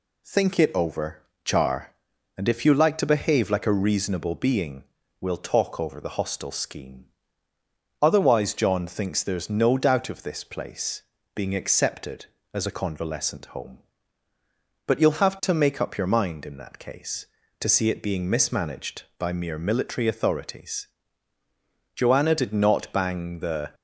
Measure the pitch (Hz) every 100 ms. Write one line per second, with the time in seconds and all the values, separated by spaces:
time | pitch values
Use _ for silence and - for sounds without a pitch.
0 | _ _ - - 196 190 151 92 85 76
1 | 78 - _ _ - 90 71 65 - _
2 | _ _ _ - 98 113 156 139 160 151
3 | 147 147 - 143 101 95 113 101 101 101
4 | 95 90 85 85 131 117 78 69 - _
5 | _ _ 92 87 - 120 98 - 80 71
6 | 78 - 95 - 69 - - 78 65 65
7 | 64 _ _ _ _ _ _ _ _ _
8 | 156 202 156 113 104 - 101 92 87 -
9 | 95 - - 90 - 104 117 131 135 127
10 | - 90 76 - - - 69 - - -
11 | _ _ _ - 98 98 - - 135 -
12 | - 67 - _ _ 104 95 - 87 78
13 | 82 78 - - - - 64 64 _ _
14 | _ _ _ _ _ _ _ _ - 127
15 | 151 143 196 190 - 165 143 139 - -
16 | 92 113 95 80 73 69 62 - - -
17 | - - - _ _ _ 110 - 110 -
18 | 104 95 90 120 - 117 80 67 - -
19 | - _ 87 90 85 78 85 120 - -
20 | 113 110 101 78 - - - - - _
21 | _ _ _ _ _ _ _ _ _ -
22 | 120 131 156 160 113 104 104 104 - 95
23 | 92 90 87 87 85 78 73 _